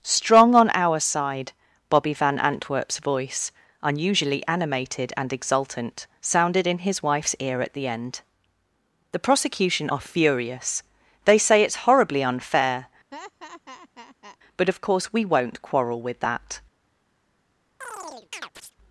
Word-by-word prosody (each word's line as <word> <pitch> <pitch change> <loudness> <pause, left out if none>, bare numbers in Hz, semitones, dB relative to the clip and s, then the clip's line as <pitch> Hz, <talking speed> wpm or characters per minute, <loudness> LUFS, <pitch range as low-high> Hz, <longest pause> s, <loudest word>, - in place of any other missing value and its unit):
"Strong 225 +2 +7
on 230 -2 +8
our 170 -3 +1
side!" 140 -3 -2 0.4
Bobby 150 0 +2
Van 140 -1 0
Antwerp's 140 -2 -2
voice, 135 -2 -4 0.3
unusually 150 -1 0
animated 135 -6 -3
and 135 -1 -5
exultant, 135 -2 -4
sounded 175 +1 +1
in 175 0 -1
his 195 +1 -3
wife's 145 +1 0
ear 130 -1 -4
at - - -6
the 140 -1 -7
end. 120 0 -7 0.9
"The - - -5
prosecution 215 - 0
are 145 - -3
furious 130 -6 -1 0.4
they 205 +1 +7
say 215 -1 +6
it's - - -4
horribly 235 - +4
unfair. 125 0 -1 1.7
But 185 +1 0
of 190 - -2
course, 190 -1 -2
we 225 -2 -1
won't 130 -8 -1
quarrel 120 -4 -2
with 120 0 -9
that." - - -5
145 Hz, 115 wpm, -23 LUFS, 130-185 Hz, 1.7 s, on